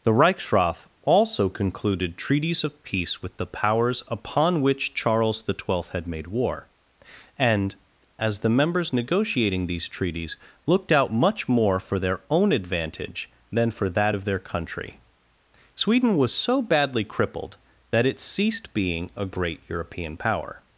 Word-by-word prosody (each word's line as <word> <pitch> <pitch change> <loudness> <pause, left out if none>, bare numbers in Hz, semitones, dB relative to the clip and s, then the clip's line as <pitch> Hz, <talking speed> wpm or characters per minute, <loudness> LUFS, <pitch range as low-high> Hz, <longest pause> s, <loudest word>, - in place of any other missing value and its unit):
The 115 - +4
Reichsrath 175 +11 +3 0.2
also 220 - +4
concluded 95 -2 -2
treaties 160 +3 +1
of 150 -1 -5
peace 90 - -2
with - - -11
the - - -4
powers 115 +4 +1
upon 150 - 0
which 135 0 +1
Charles 110 -1 +1
the 100 - -2
Twelfth 90 -2 -4
had 90 -2 -5
made 80 -2 -7
war, 115 +8 -3 0.7
and 100 -5 +2 0.4
as 110 -2 -1
the 115 - +1
members 160 +7 +2
negotiating 120 - +1
these 85 -1 -4
treaties 85 -3 -5 0.3
looked 185 +3 +2
out 135 -7 +5
much 190 - +2
more 110 -7 +3
for 100 0 -3
their 95 0 -2
own 190 +6 +4
advantage 90 -6 -3 0.2
than 115 +3 +2
for 105 -3 -2
that 105 +3 +2
of 100 -2 -4
their 100 -2 -1
country, 85 -2 -8 0.7
Sweden 230 0 +4
was 130 -6 +3
so 255 +3 +3
badly 145 - +2
crippled - - -4 0.3
that 115 +2 +4
it 135 - +1
ceased 220 +3 +2
being 90 -4 -2
a 100 - -3
great 90 -4 -4
European 85 -1 -7
power. - - -3
110 Hz, 150 wpm, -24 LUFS, 95-150 Hz, 0.7 s, out